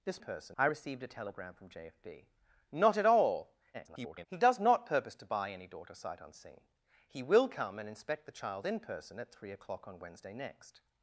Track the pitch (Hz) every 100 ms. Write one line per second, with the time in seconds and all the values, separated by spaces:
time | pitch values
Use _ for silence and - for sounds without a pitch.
0 | - 180 - 87 - - 143 151 143 131
1 | 127 - 101 98 92 - 95 85 82 _
2 | 87 71 _ _ _ _ _ 147 214 202
3 | 208 233 135 82 - _ _ 117 - -
4 | - 175 170 175 240 220 214 240 - 143
5 | 110 - 98 107 98 95 92 85 85 85
6 | 98 87 76 - 80 - _ _ _ _
7 | _ 135 127 208 262 - 110 101 107 107
8 | - 151 - - 110 98 165 220 226 90
9 | - 95 120 - 101 98 - 95 - 90
10 | 87 87 95 113 131 - - - _ _